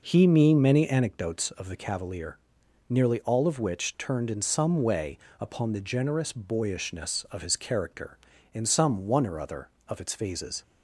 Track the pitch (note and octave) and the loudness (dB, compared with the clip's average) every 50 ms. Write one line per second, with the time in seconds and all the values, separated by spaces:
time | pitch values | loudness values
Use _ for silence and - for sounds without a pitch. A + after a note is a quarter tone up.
0 | _ - - F3 F#3 F3+ E3 D#3 D3+ D3+ D#3 D3 C3+ C3+ C#3 D3+ D#3+ - C3+ C3 | _ 4 6 6 8 8 8 8 8 8 8 6 6 6 6 6 4 4 2 2
1 | B2 G2+ - - F#2 E2+ E2 - - - - - G2+ F#2 F#2 - - - G2+ F2+ | 2 0 -2 -4 -6 -6 -4 -6 -8 -8 -8 -12 -12 -12 -10 -10 -6 -6 -6 -6
2 | F#2 F2+ F#2 F2+ D#2+ D#2 - _ _ _ _ _ _ _ _ _ _ _ B2 B2+ | -6 -8 -8 -8 -10 -10 -12 _ _ _ _ _ _ _ _ _ _ _ 2 2
3 | B2+ A#2+ A#2 A2 _ - A#2+ B2 C#3+ E3+ D3+ B2+ A2 F#2 F2 - - - - - | 4 2 2 0 _ 0 2 2 2 0 0 -2 -2 -4 -2 -4 -6 -8 -8 -8
4 | - - C3 B2 A#2+ A2+ A2 G#2 G#2 - - - D3+ E3 F3 D#3+ B2 A2+ G2+ E2 | -6 -4 -4 -4 -2 -4 -4 -4 -4 -2 0 0 0 2 2 2 2 0 0 0
5 | D#2 C#2+ C#2+ _ - - - _ - - - - A#2+ A2 G#2+ G2+ G2 - - B2 | -2 -6 -8 _ -20 -20 -12 _ -12 -10 -6 -4 -4 -2 -2 -4 -6 -4 -4 -2
6 | C3 C#3+ D3 D#3+ D#3 - - A2+ G2+ F#2 A2+ A2+ A2 G2+ F#2 E2+ - - - E2+ | -2 -2 -2 -4 -6 -6 -10 -12 -8 -4 -2 -2 -2 -2 -4 -6 -6 -8 -10 -10
7 | D#2 - - - - - - F#2+ E2+ F2 - - - - B2+ G#2 F2 - _ - | -8 -8 -8 -8 -8 -10 -12 -10 -4 -4 -4 -4 -2 -2 -2 -2 -2 -4 _ -12
8 | D#2+ - - _ _ _ _ _ _ _ _ A2+ A2+ A2 - - G#3+ D3+ A#2 F#2+ | -14 -14 -14 _ _ _ _ _ _ _ _ -6 -2 0 2 2 4 2 2 -2
9 | F#2+ G2+ A#2+ D3 C3+ G2 E2 D#2 D2 - D#2+ C#2 C2 _ _ _ _ - G#2+ - | -2 0 0 0 0 0 -4 -6 -8 -8 -10 -12 -12 _ _ _ _ -12 -10 -10
10 | F2+ - - - A2 F#2+ F2+ - - - - - _ _ _ _ | -8 -10 -8 -6 -6 -6 -6 -8 -8 -10 -12 -12 _ _ _ _